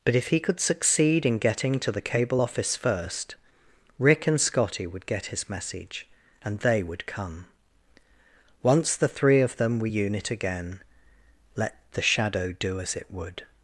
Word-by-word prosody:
But 120 - +3
if 125 - +2
he 165 - +3
could 175 +2 -2
succeed 160 -2 +4
in 120 -3 +3
getting 125 +5 0
to - - -2
the 100 -2 -5
cable 120 +2 0
office 120 -1 0
first, - - -3 0.6
Rick 150 +5 +5
and 155 -1 +3
Scotty 120 -9 +1
would 95 +2 -12
get - - -4
his - - -5
message, - - -9 0.4
and 105 0 -6
they 115 -3 +2
would 85 0 -9
come. 90 -3 -9 1.2
Once 140 +6 +4
the 155 - +2
three 135 -1 +5
of 125 -2 0
them 115 0 0
were 110 - -2
unit 105 -1 -2
again, 95 -4 -5 0.7
let - - -4 0.2
the - - -4
shadow 95 -4 +2
do 95 +1 -4
as 90 - -3
it - - -10
would! - - -11
115 Hz, 165 wpm, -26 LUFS, 95-135 Hz, 1.2 s, Rick